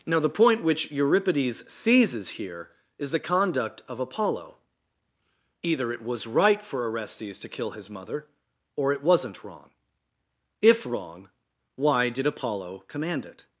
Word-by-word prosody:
Now 165 0 +2
the 155 -1 +2
point 230 +4 +5
which 160 -1 +1
Euripides 145 -3 +1
seizes 230 - +4
here 85 -3 -9 0.3
is 140 -1 -5
the 165 - +1
conduct 175 - 0
of 125 -1 -9
Apollo. 210 - -3 1.1
Either 135 -8 0
it 120 -1 -8
was 120 0 -4
right 205 - +4
for 130 - -4
Orestes 110 -2 -5
to - - -8
kill - - -5
his 105 -2 -9
mother, 105 +10 -8 0.5
or 140 -1 +1
it 140 0 -3
wasn't 175 +2 +2
wrong. - - -15 0.9
If 230 +2 +7
wrong, 95 -5 -7 0.5
why 135 -3 +3
did 135 +3 -3
Apollo 100 -10 -4
command 150 -2 -4
it? - - -19
140 Hz, 145 wpm, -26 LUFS, 115-170 Hz, 1.1 s, If